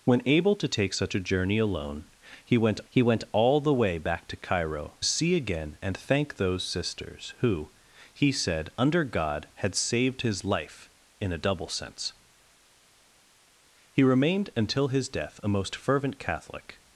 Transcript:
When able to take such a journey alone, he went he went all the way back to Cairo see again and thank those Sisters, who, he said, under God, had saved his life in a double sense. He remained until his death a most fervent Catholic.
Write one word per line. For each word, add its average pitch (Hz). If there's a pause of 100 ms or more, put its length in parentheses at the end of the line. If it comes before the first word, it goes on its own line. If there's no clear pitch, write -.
When 123
able 180
to 170
take 101
such -
a 104
journey 95
alone, 76 (380)
he 127
went 110
he 131
went 113
all 127
the 147
way 104
back 85
to -
Cairo 78
see 170
again 82
and 95
thank 143
those 92
Sisters, -
who, 87 (420)
he 143
said, 82
under 156
God, 78
had 98
saved 123
his 98
life 95 (320)
in 101
a 85
double 82
sense. - (1800)
He 139
remained 143
until 131
his 127
death -
a 107
most 101
fervent 139
Catholic. - (160)